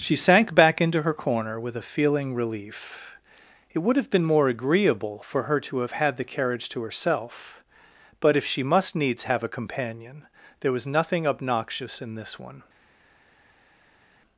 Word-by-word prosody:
She 155 - +1
sank 185 +3 +7
back 160 -1 +7
into 165 -2 +2
her 160 0 0
corner 115 -6 -3
with 120 +1 -8
a 115 - -8
feeling 145 -3 0
relief. 110 -3 -8 0.5
It - - -2
would 245 - +1
have 275 - 0
been 190 -4 +2
more 155 -3 +4
agreeable 125 - +1
for 135 -2 -3
her 150 -1 0
to 130 -2 -5
have 120 - -4
had 145 -4 0
the 130 - -4
carriage 125 -2 -4
to 125 - -6
herself; 110 -3 -3 0.6
but 150 -2 +4
if 145 - +2
she 135 - -1
must 185 +8 +2
needs 140 -7 -1
have 120 -3 -1
a 115 - -6
companion, 120 +3 -9 0.4
there - - 0
was 125 0 -3
nothing 160 +3 0
obnoxious 125 -2 -3
in 115 -4 -10
this 110 -1 -9
one. 65 +2 -17
135 Hz, 165 wpm, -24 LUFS, 115-155 Hz, 0.6 s, sank